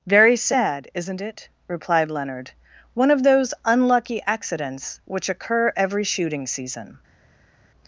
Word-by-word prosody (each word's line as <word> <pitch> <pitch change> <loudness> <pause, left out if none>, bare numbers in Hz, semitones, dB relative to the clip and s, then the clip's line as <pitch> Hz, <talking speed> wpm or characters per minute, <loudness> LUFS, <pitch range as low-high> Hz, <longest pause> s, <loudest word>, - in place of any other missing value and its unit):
Very 215 +5 +8
sad, 230 - 0
isn't 185 +2 -6
it?" 215 +1 -10 0.2
replied 165 -2 0
Leonard;" 135 -4 -7 0.5
one 260 +4 +4
of 290 -3 +4
those 265 -2 +4
unlucky 240 -1 +2
accidents 160 -11 -5
which 190 0 -5
occur 230 +5 0
every 200 +2 -1
shooting 160 -8 -2
season. 125 -3 -7
195 Hz, 120 wpm, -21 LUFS, 155-230 Hz, 0.5 s, Very